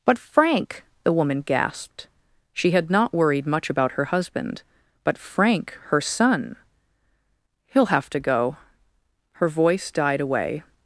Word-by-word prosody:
"But 250 - +5
Frank!" 305 +6 +1 0.2
the - - +3
woman 145 -4 0
gasped. - - -3 0.5
She 175 - +1
had 175 -2 +2
not 210 +5 +3
worried 150 -4 +2
much 155 +2 -2
about 130 -1 0
her 140 - -1
husband; 180 +4 -4 0.4
but - - 0
Frank, 205 +1 0
her 150 0 +1
son.... 240 - +1 1.1
"He'll 265 -3 +4
have 140 -8 +1
to 145 - -2
go...." 130 -2 0 0.8
Her 175 - 0
voice 165 +4 +1
died 145 -2 0
away. 140 +3 -3
160 Hz, 140 wpm, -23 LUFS, 140-185 Hz, 1.1 s, But